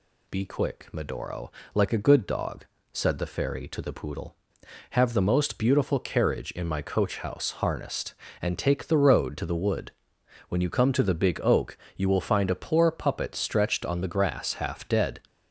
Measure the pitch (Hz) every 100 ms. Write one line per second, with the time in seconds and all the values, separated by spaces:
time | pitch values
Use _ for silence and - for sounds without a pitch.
0 | _ _ _ 95 98 - 85 - - 78
1 | 73 64 50 52 55 - - 104 101 110
2 | 120 143 98 52 53 - - _ _ -
3 | 85 73 85 - 67 69 67 - 73 71
4 | 76 71 - _ _ _ - - - -
5 | 123 113 95 131 147 - 113 139 131 139
6 | - 127 95 - - - 85 76 - -
7 | 101 - 76 - - - 87 71 - -
8 | - _ - - 87 90 143 143 - 156
9 | 139 101 67 73 85 85 101 78 - _
10 | _ _ _ - - 90 90 - 131 135
11 | 98 85 95 85 120 98 65 - - -
12 | 95 95 - 104 95 92 - 160 165 -
13 | 147 - 67 - - 107 104 - - 87
14 | 90 98 95 - - - 73 - - 110
15 | 78 62 _ _ _